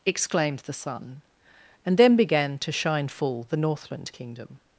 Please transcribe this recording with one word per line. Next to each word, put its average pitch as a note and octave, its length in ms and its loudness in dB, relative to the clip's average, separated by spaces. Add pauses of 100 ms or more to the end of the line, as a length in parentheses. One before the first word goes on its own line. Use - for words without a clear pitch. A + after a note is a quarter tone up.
exclaimed D#3 540 -2
the - 140 -10
Sun, B2+ 480 -12 (640)
and F3+ 120 4
then A#3+ 180 8
began D3 440 2
to - 120 -6
shine D3+ 360 -2
full B2+ 420 -4
the D#3 80 0
Northland D3+ 560 -4
Kingdom. A#2+ 480 -16 (200)